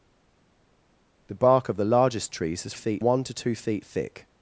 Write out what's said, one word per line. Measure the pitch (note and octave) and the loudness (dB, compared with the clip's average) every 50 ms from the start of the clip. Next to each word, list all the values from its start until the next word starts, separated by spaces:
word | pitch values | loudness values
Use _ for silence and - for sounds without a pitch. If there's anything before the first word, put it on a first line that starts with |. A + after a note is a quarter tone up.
| _ _ _ _ _ _ _ _ _ _ _ _ _ _ _ _ _ _ _ _ _ _ _ _ _ - | _ _ _ _ _ _ _ _ _ _ _ _ _ _ _ _ _ _ _ _ _ _ _ _ _ -16
The | G#2 | -4
bark | F#2 B2+ B2+ C3 C3 - - | 4 6 6 6 6 4 -2
of | G2+ | -4
the | F#2+ G2+ | -2 0
largest | G#2+ A#2+ A#2+ B2+ B2+ A2+ G#2 - - - | 2 4 4 4 2 0 -4 -8 -8 -6
trees | - F2+ D#2+ E2+ F#2 - | -6 -4 -4 -4 -6 -10
is | A2 | -12
feet | - - - A2+ G#2+ - | -14 -8 -6 -6 -4 0
one | A2 A#2+ B2 C3 C3 | 0 0 0 0 -2
to | B2 A#2 | -6 -10
two | - - B2 A2+ | -6 -4 -4 -6
feet | - - A#2 G#2+ G2 - | -4 -4 -6 -6 -6 -6
thick. | - - F2+ C2+ - _ - - _ _ _ | -6 -6 -6 -6 -6 _ -20 -20 _ _ _